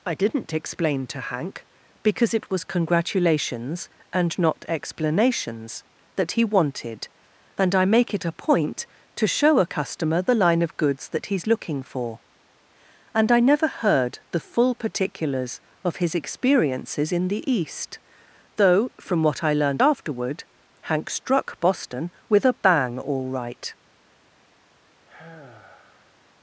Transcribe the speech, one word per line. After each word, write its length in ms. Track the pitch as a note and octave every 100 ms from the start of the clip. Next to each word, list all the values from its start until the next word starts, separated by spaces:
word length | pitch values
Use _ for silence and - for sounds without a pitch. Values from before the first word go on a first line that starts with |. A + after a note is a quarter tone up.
I 120 | F#3+
didn't 360 | D#3 G#3 C4 -
explain 540 | D#3 - - E3 C#3 B2+
to 120 | C#3
Hank, 440 | - B2 D#3+ - _ _ _ _
because 320 | G#3+ - A#3
it 160 | A3+ -
was 140 | F#3
congratulations 1200 | - F3+ E3 E3+ E3 F#3+ F3 D3+ - A#2 B2 F3 - _ _
and 260 | F#3 E3+ -
not 260 | E3 - -
explanations 1160 | E3+ - - D#3 E3 B3 A#3 - A2+ A2+ - _ _ _
that 160 | - E3+
he 120 | A#3
wanted, 640 | A3+ G#3 D3+ - A#2 A2+ - _ _ _ _ -
and 180 | F#3
I 80 | F#3
make 300 | F#3+ A3+ A#3+
it 100 | F3+
a 80 | E3+
point 560 | - - A3 D3+ - - _ _ -
to 100 | A3
show 320 | - D4+ C#4+
a 80 | F3
customer 540 | - C#3 - D#3 E3
the 180 | F#3 A#3
line 220 | F3+ E3+
of 160 | E3+ -
goods 320 | D3 C#3 -
that 160 | -
he's 220 | - F#3+ G#3+
looking 360 | A3 - C#3+
for. 380 | C3 C3 A#2 A2+ _ _ _ _ _ _ _ _ _
And 160 | A3+ A3
I 120 | A#3+
never 260 | A#3+ D4 D#4
heard 520 | - A3 C#3+ B2+ - _
the 80 | E3
full 340 | - - B3+
particulars 880 | B3 F3 - F#3+ - D3+ C3 B2 - _ _
of 140 | F3+ -
his 180 | E3+
experiences 960 | E3+ - - B3+ C#4 D3+ C3 B2+ - D#3
in 160 | F3 F3+
the 160 | G#3 -
East, 480 | A#3+ D#3 - - - _ - _ _ _
though, 380 | - G3 F3+ B3 -
from 200 | - E3+
what 220 | D#3 -
I 100 | D#3
learned 300 | D3+ C#3+ C3+
afterward, 640 | C4+ D4 - B2 B2 D#3 - _ _ _
Hank 260 | - D#3 D#3
struck 500 | - - C4 - -
Boston 520 | F3 F#3 - B2 E3+ _ _
with 160 | G3+
a 100 | C4
bang, 440 | B3+ F#3+ D#3+ B2 B2
all 300 | - C3+ C3
right. 480 | C3 A#2+ - - - _ _ _ _ _ _ _ _ _ _ _ _ _ - E3 E3 C3+ A2+ G2 - _ _ _ _ _ _